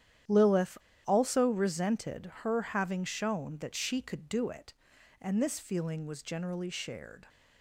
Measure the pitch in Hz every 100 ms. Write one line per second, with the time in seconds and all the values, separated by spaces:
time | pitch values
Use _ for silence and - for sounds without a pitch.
0 | _ _ - 208 208 190 180 - _ _
1 | - 202 254 262 247 202 196 165 185 226
2 | - - 175 - 226 226 - 202 185 185
3 | 185 - 214 196 139 156 - - - 262
4 | - 151 156 226 240 - - _ _ _
5 | - _ 190 202 294 - - 180 165 160
6 | 151 147 - 165 180 180 180 - - 107
7 | 60 - - _ _ _